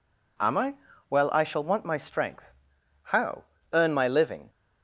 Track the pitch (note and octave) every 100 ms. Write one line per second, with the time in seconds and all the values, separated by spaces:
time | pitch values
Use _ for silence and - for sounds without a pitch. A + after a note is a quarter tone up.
0 | _ _ _ _ G#2+ D#3 C4+ C#4 _ -
1 | _ C#3 C#3+ D#3 D#3 D#3 D3 G3 F3 D3+
2 | - - A#2+ - - _ _ _ _ _
3 | - G#3+ A#3+ - _ _ _ E3 E3 C#3+
4 | B2+ C#3 D#3+ E2+ - _ _ _